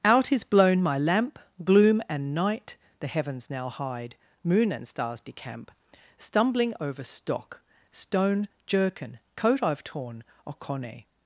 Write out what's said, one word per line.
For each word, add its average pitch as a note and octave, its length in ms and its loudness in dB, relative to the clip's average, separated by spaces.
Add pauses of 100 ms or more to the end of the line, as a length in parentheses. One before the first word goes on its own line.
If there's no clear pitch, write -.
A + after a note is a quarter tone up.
Out A#3+ 280 4
is C4 120 0
blown F#3 380 6
my D3 160 2
lamp, F3 400 0 (260)
Gloom G#3 460 6
and C#3+ 240 -4
night G3 420 -4 (260)
the D3+ 60 -6
heavens C#3 440 -6
now B2+ 180 -6
hide, B2 460 -8 (280)
Moon G3+ 280 2
and A#2+ 160 -8
stars A#2 340 -6
decamp. A#2 480 -14 (480)
Stumbling A#3 640 0
over C#3 240 -6
stock - 580 -8 (300)
stone, G3+ 560 0 (180)
Jerkin, F#3 540 -2 (160)
coat, C4 260 2
I've D#3+ 220 -2
torn, A#2+ 400 -12 (240)
ochone! C3+ 560 -10 (220)